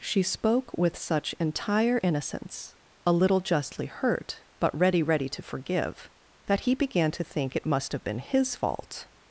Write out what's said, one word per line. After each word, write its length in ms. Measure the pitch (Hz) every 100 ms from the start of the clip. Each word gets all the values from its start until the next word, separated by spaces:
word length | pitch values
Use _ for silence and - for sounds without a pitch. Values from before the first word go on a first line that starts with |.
She 200 | - 196
spoke 520 | 180 - 220 240 254
with 220 | - 175 -
such 380 | - 156 -
entire 640 | - 160 - - 208 233 247
innocence, 760 | 180 147 - - - - - - _ _
a 80 | -
little 260 | 170 185 190
justly 460 | 185 156 143 -
hurt, 560 | 135 - 254 190 - - - _
but 160 | 170
ready 280 | 151 185 175
ready 260 | 151 151 131
to 140 | -
forgive, 680 | - 135 131 175 - - - _ _ _ -
that 140 | 196
he 120 | -
began 380 | 254 269 175 156
to 120 | -
think 320 | 165 - 135
it 120 | - 160
must 240 | 139 -
have 120 | -
been 140 | - 107
his 380 | - 269 254
fault. 520 | - 101 57 - - - - _